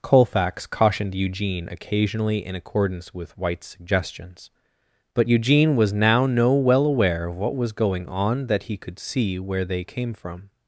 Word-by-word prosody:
Colfax 125 -4 +3
cautioned 105 -2 +1
Eugene 95 -2 -3
occasionally 105 0 -2
in 95 +1 -8
accordance 95 -1 -3
with 85 -2 -12
White's 85 -2 -4
suggestions, 90 -1 -5 0.6
but 120 0 +1
Eugene 140 +6 +5
was 110 -4 +3
now 110 +4 +4
no 125 0 +3
well 135 0 +4
aware 95 - +1
of 85 - -7
what 105 +9 -3
was 120 -3 -2
going 95 -5 -2
on 110 +8 -2
that 105 -3 -1
he 105 - -6
could 90 0 -14
see 100 -9 -2
where 95 0 -3
they 90 0 -4
came 120 +5 -6
from. 90 0 -13
100 Hz, 165 wpm, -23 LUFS, 90-120 Hz, 0.6 s, Eugene